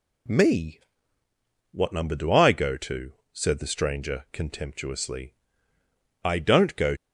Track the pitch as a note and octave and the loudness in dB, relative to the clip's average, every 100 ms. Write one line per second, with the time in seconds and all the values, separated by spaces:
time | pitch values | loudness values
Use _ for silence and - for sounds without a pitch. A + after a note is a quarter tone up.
0 | _ _ - A2+ C4+ G2+ D#2+ - _ _ | _ _ -2 2 4 2 -4 -12 _ _
1 | _ _ _ _ _ _ _ F#2 F#2 E2+ | _ _ _ _ _ _ _ -4 -2 -2
2 | D#2+ D2 D#2 B2 E3 E2+ C#2+ C2 - C2 | -4 -2 2 6 6 4 -2 -4 -6 -8
3 | C2 _ _ - F2+ C#2+ D2+ - D2+ C#2+ | -8 _ _ -4 -2 0 -4 -2 -2 -2
4 | C#2 C2+ - - D#2 - D2 - C#2 C2 | -6 -8 -8 -8 -6 -6 -10 -8 -8 -8
5 | - C2 B1+ _ _ _ _ _ _ _ | -8 -8 -12 _ _ _ _ _ _ _
6 | _ _ F2+ F2 D#2 C#3 G3 - D2+ D2 | _ _ -2 0 4 6 4 2 -2 -2
7 | _ | _